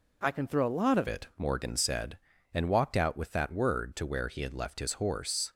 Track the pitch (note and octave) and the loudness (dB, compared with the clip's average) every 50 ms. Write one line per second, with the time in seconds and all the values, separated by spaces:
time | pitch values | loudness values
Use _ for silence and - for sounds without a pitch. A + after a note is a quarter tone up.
0 | _ _ _ _ - C#3+ C#3 - C#3 - - D3 C3 A#2+ B2 D#3+ G#3+ C4 C4+ G3+ | _ _ _ _ -2 0 0 0 -2 0 2 2 2 2 2 2 2 4 4 4
1 | C#3 - A2 - - - _ - D#2+ D2 C2+ B1+ - A#1+ A#1 - - - C2+ A1+ | 2 0 -4 -6 -8 -14 _ -2 0 0 0 0 -2 -2 0 0 0 2 0 0
2 | A1+ C2+ - - _ _ _ _ _ _ - F2 E2+ E2+ F#2+ A2 C#3 - - G2+ | -2 -6 -8 -14 _ _ _ _ _ _ -2 0 2 4 4 4 2 4 2 2
3 | E2 D#2+ - - D#2+ - - E2+ D2 - E2+ F#2 B2 B2+ D#2 A#1+ A#1 B1+ - - | 2 2 0 -2 -8 -4 -2 -2 -2 0 0 0 0 2 2 0 -2 -6 -6 -6
4 | - C#2 C#2 B1+ B1 B1+ - D2 C#2+ C2 B1+ B1+ A#1+ B1+ - - C#2 C2+ - - | -4 -2 -2 -2 -2 -4 -4 -4 -6 -4 -4 -6 -6 -6 -6 -6 -6 -6 -2 0
5 | G2+ G2+ D2+ G#1+ - - - - - - _ | 0 0 0 -2 -4 -4 -4 -4 -4 -4 _